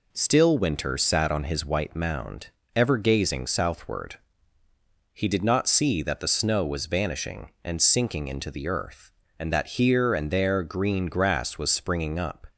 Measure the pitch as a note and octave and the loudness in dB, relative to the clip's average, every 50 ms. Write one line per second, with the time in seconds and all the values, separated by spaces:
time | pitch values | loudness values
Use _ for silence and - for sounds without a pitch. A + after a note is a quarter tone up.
0 | _ _ _ - - - - D3+ E3 E3+ D#3+ A#2+ F#2+ E2 D2+ - - C#2 C2 C#2 | _ _ _ -4 0 4 6 6 6 6 6 4 2 0 0 0 -2 -4 -2 0
1 | - - - D#2 D#2 D2+ D2+ D2+ D2 C#2+ E2 D2 D2 C#2+ D2+ D2+ D2 - - E2 | 0 2 2 2 2 2 0 -2 -2 -2 -4 -4 -2 0 0 -2 -2 -2 -4 -4
2 | E2 E2 D#2 C2+ G#1+ G1+ G1+ - - - _ _ _ _ _ A2+ A#2+ B2+ C#3 A2+ | -2 -2 -2 -4 -6 -8 -10 -12 -14 -18 _ _ _ _ _ 2 4 4 2 4
3 | G2 A2 A2 A2 F#2+ - D2+ C2 A#1+ - - - F2 F2 E2 - - - A1 G1+ | 4 4 4 4 4 0 -2 -4 -4 -4 -2 0 0 0 -2 -4 -8 -8 -8 -8
4 | G1+ G1+ - - _ _ _ _ _ _ _ _ _ _ _ _ _ _ _ _ | -8 -10 -14 -18 _ _ _ _ _ _ _ _ _ _ _ _ _ _ _ _
5 | _ _ _ - G#2+ G2+ G2 F#2 F#2 A2+ A#2+ B2+ - - - - D3 C#3+ A2 D#2 | _ _ _ -4 -2 0 0 2 2 2 2 2 2 0 0 2 2 2 0 0
6 | C#2+ D2+ C#2+ - - F2 - - - G#2+ A2 G2+ F2 C#2+ C#2+ C#2 - - F2 F2+ | -2 -4 -4 -4 -2 -2 -2 0 0 0 0 0 0 -2 -2 -6 -4 -2 -2 -2
7 | G#2 F#2 D2 - - - G1+ G1+ - - _ _ _ F2 E2+ E2 - - - B2 | -2 -2 -4 -6 -6 -8 -10 -12 -16 -18 _ _ _ -6 0 2 2 4 4 2
8 | B2 A2+ - D#2 D2 C2+ C2+ C#2 - - C2 C#2+ C#2 E2 F#2 C#2 G1+ - - - | 0 0 -2 -6 -6 -6 -6 -6 -8 -8 -8 -6 -4 -4 -4 -4 -6 -8 -14 -20
9 | - - _ _ _ _ _ _ D#2+ D#2+ D#2+ D2+ - - - - B2 B2+ B2+ B2 | -20 -20 _ _ _ _ _ _ -4 -2 -2 -2 -2 -4 0 2 4 4 4 4
10 | B2 A#2+ G#2+ D#2+ D2 D2+ E2+ F#2+ F#2+ F#2+ G2 F#2+ F2 - - F#2 G2 G#2 G2+ F#2+ | 2 2 0 0 0 0 0 0 2 2 0 0 -2 -4 -4 -2 0 0 0 0
11 | F#2 E2 D2+ F2+ F#2+ G2 F2 B1+ A#1+ - - - D2+ C#2+ - - - - F2+ E2+ | -2 -2 0 2 2 2 2 0 -2 -6 -6 -4 -2 -2 -2 -2 -2 -2 -2 0
12 | D#2+ D2+ D#2 E2+ F2 D#2 - - - - _ | 0 -2 -2 -2 -4 -4 -6 -10 -16 -20 _